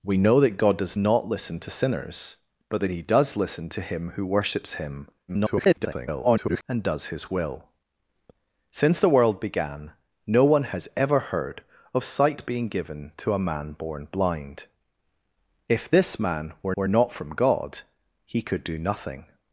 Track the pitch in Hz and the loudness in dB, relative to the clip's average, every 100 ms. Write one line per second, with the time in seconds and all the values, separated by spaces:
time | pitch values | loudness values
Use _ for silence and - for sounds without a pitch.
0 | 98 95 101 131 135 95 107 92 92 101 | 2 4 6 6 4 4 2 4 -2 0
1 | 101 117 98 104 - 82 - - 135 87 | 2 2 0 -4 -4 -6 -4 -2 0 -2
2 | - - - - _ _ _ 107 95 87 | -4 -6 -6 -10 _ _ _ -4 -2 -4
3 | 80 117 147 104 92 - 82 - 90 85 | 2 4 4 0 -2 -2 -4 -8 -6 -6
4 | 85 - 95 101 98 - - - 76 71 | -6 -6 0 0 0 -2 -4 -6 -6 -10
5 | 71 _ - 98 104 101 - - - - | -14 _ -6 -2 0 2 2 2 -2 -6
6 | 62 71 - 113 - - - 123 95 78 | -6 -2 2 2 0 -6 -4 -4 -2 -2
7 | - 78 - 95 80 65 _ _ _ _ | -4 -6 -4 -4 -4 -8 _ _ _ _
8 | _ _ _ _ _ _ _ - 151 175 | _ _ _ _ _ _ _ 2 2 4
9 | 190 135 117 98 104 90 76 73 73 _ | 6 6 4 2 -4 -4 -4 -8 -14 _
10 | _ _ - 113 143 147 131 92 - - | _ _ 2 4 6 4 0 -6 -4 -2
11 | 135 143 - 85 67 - _ _ _ 127 | 0 0 0 -6 -6 -12 _ _ _ 0
12 | - - 143 - - 120 117 95 82 76 | 2 4 2 2 -6 -4 -2 -4 -6 -10
13 | 73 - - 101 90 76 76 76 80 76 | -12 -6 -2 0 0 -4 -8 -10 -8 -8
14 | 73 95 92 80 71 69 - _ _ _ | -8 0 0 0 -8 -16 -20 _ _ _
15 | _ _ _ _ _ _ - - - 180 | _ _ _ _ _ _ -2 -2 4 4
16 | 185 - 98 80 80 - 98 95 95 110 | 4 0 -2 -2 -6 -8 -4 -2 2 2
17 | 120 - 73 78 131 104 73 - - _ | 2 -2 -10 0 2 2 -4 -12 -16 _
18 | _ _ _ 120 - 90 - 80 87 101 | _ _ _ -6 -2 -4 -4 -4 -2 -4
19 | - 67 - _ _ | -8 -12 -16 _ _